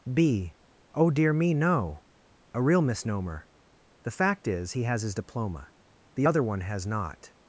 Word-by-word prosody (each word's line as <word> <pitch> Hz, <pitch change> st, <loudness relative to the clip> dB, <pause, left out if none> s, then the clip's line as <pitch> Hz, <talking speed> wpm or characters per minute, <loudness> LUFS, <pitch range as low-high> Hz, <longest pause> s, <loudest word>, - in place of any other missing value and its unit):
B. 120 Hz, -, +2 dB, 0.4 s
Oh, 165 Hz, +2 st, +5 dB
dear 155 Hz, +1 st, +4 dB
me, 165 Hz, +2 st, +3 dB
no! 150 Hz, -, +1 dB, 0.5 s
A 120 Hz, -, 0 dB
real 165 Hz, +8 st, +5 dB
misnomer! 100 Hz, -, -3 dB, 0.6 s
The -, -, -5 dB
fact 190 Hz, -, 0 dB
is, 90 Hz, 0 st, -3 dB
he 125 Hz, -, -2 dB
has 120 Hz, -2 st, -1 dB
his 110 Hz, -3 st, -4 dB
diploma; 95 Hz, -, -7 dB, 0.4 s
The 135 Hz, +4 st, +3 dB
other 160 Hz, -2 st, +5 dB
one 105 Hz, -5 st, -2 dB
has 95 Hz, 0 st, -6 dB
not. 105 Hz, -8 st, -6 dB
120 Hz, 160 wpm, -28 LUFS, 95-155 Hz, 0.6 s, Oh